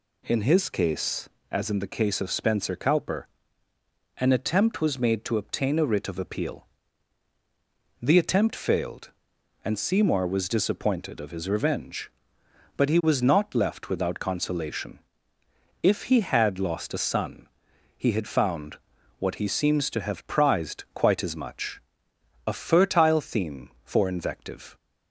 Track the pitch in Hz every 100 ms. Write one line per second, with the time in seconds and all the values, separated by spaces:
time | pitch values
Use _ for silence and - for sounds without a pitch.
0 | _ _ - 120 107 185 - - 85 76
1 | - - - _ _ 98 101 101 98 -
2 | 107 - 95 - 113 107 - 92 131 151
3 | - 78 - _ _ _ _ _ _ _
4 | _ - 131 127 - 180 226 - 156 131
5 | 120 113 - 110 - - 135 156 147 104
6 | - 92 90 - 78 - _ _ _ _
7 | _ _ _ _ _ _ _ _ _ _
8 | 123 175 165 190 214 - - 92 64 58
9 | - _ _ _ _ _ 101 110 - 196
10 | 202 98 90 95 87 113 - 92 107 90
11 | - 69 76 82 85 104 147 117 65 -
12 | - _ _ _ _ _ _ - 139 165
13 | 160 139 123 180 208 120 92 - - 90
14 | 87 87 - 90 - 87 78 - 57 -
15 | _ _ _ _ _ _ _ _ - 208
16 | - 254 185 123 107 95 92 82 - 95
17 | - 110 82 - - _ _ _ _ _
18 | 127 104 104 - 101 82 76 - _ _
19 | _ _ 92 - 104 - 147 151 139 113
20 | 98 95 - - 147 95 80 - - -
21 | 113 98 87 80 65 - - - _ _
22 | _ _ _ _ - - - 170 185 180
23 | 160 160 - 107 82 67 62 _ - 113
24 | 92 92 82 - - 67 - - _ _
25 | _